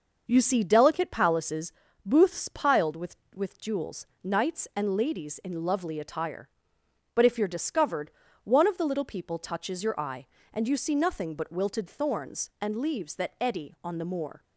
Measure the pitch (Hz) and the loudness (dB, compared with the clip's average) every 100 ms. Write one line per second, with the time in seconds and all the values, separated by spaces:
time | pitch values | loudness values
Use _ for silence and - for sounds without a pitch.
0 | _ _ - 247 - 247 180 214 277 320 | _ _ 2 2 4 0 4 6 6 4
1 | 359 - 180 165 - 156 170 _ _ _ | -4 2 2 2 -2 -6 -6 _ _ _
2 | 196 285 359 - - - 285 254 160 156 | 2 6 6 4 -12 -2 4 4 2 -2
3 | 175 - _ 185 196 _ - 202 160 151 | -10 -12 _ -8 -8 _ -6 -4 -4 -10
4 | - _ 185 196 285 - - - 208 190 | -18 _ -2 0 0 -4 -8 -4 -2 0
5 | 269 226 151 - 185 170 165 190 175 156 | 0 -2 -8 -10 -8 -4 -2 -2 -2 -6
6 | 151 - 160 - - _ _ _ _ _ | -6 -6 -6 -6 -16 _ _ _ _ _
7 | _ - 240 233 196 170 - 320 285 165 | _ 6 6 6 -2 -2 -2 0 0 0
8 | 151 _ _ _ - 254 370 359 311 277 | -8 _ _ _ 2 4 4 2 0 0
9 | 262 185 170 165 - 165 - 185 214 - | -4 -8 -6 -8 -6 -8 -6 -4 -4 -4
10 | 143 131 135 _ _ - 226 277 - 285 | -6 -8 -14 _ _ -4 -2 -2 0 0
11 | 339 - 165 156 156 170 196 226 180 - | 0 -2 -8 -6 -6 -2 -2 -2 -8 -4
12 | 294 190 131 - - _ 208 214 302 269 | -2 -2 -6 -10 -12 _ -6 -2 -4 -4
13 | 156 - 180 _ 247 185 147 _ 175 165 | -8 -6 -8 _ -4 -4 -10 _ -8 -6
14 | 170 180 151 - _ | -4 -4 -6 -10 _